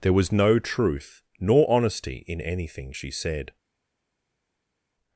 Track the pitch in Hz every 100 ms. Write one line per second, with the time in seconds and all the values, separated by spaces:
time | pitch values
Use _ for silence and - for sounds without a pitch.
0 | 95 92 92 104 104 117 - - 104 71
1 | - - _ _ 95 135 151 120 117 -
2 | - 64 - 82 80 90 82 - 67 71
3 | 69 - 85 76 65 _ _ _ _ _
4 | _ _ _ _ _ _ _ _ _ _
5 | _